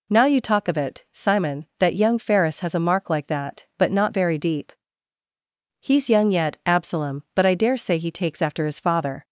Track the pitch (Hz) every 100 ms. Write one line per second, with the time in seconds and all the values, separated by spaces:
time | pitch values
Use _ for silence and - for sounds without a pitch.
0 | _ 214 269 277 - 208 - 160 139 -
1 | _ - - 202 160 143 151 _ 180 175
2 | 214 233 - 208 160 - 175 170 170 190
3 | - 156 - 151 139 - _ _ 185 196
4 | 214 196 175 156 165 151 - _ _ _
5 | _ _ _ _ _ _ _ _ - 277
6 | 262 214 214 180 156 - - 175 - 165
7 | 147 139 _ - 190 180 220 262 - 165
8 | 165 - 170 - 156 - 151 143 180 170
9 | 143 135 _